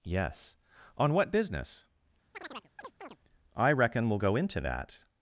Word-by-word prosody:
"Yes." 95 +3 -5 0.4
"On 150 +1 +3
what 200 +2 +3
business?" 215 -2 -2 1.7
"I 130 +7 +5
reckon 115 -3 +2
we'll 105 -1 0
go 100 0 +1
into 195 +7 -1
that." 65 -1 -7
115 Hz, 115 wpm, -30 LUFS, 95-155 Hz, 1.7 s, I